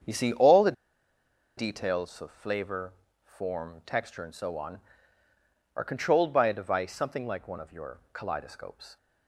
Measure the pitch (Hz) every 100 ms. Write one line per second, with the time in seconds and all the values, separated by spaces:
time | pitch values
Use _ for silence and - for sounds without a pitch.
0 | - 107 123 - 139 185 208 120 _ _
1 | _ _ _ _ _ - 113 - 98 90
2 | 87 - 80 - 104 101 95 95 92 92
3 | _ _ _ - 95 87 82 82 - 120
4 | - - 82 - 92 80 78 95 _ -
5 | _ _ _ _ _ _ _ - 139 131
6 | - 160 165 139 117 101 98 92 92 -
7 | 139 143 123 95 - 87 80 85 71 62
8 | _ - 101 76 65 - 50 - - -
9 | _ _